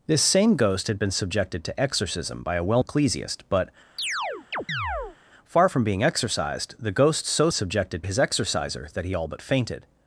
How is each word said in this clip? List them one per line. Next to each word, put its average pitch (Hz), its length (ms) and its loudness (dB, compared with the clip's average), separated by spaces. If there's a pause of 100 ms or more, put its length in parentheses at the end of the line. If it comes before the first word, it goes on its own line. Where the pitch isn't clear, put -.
This 156 160 4
same 208 320 6
ghost 101 320 2
had 107 100 -2
been 101 140 0
subjected 92 520 -2
to - 160 -6
exorcism 87 640 -2
by 78 140 -2
a 87 80 0
well 113 200 2
ecclesiast, 120 720 0
but, 92 220 2 (1800)
far 175 240 4
from 127 140 0
being 101 200 2
exorcised, 82 760 -2
the 107 120 -4
ghost 147 360 2
so 165 240 2
subjected 92 540 -2
his 98 140 -2
exorciser 78 760 -2
that 87 120 -4
he 92 100 -2
all 82 140 -2
but 67 120 -10
fainted. 110 460 -2 (200)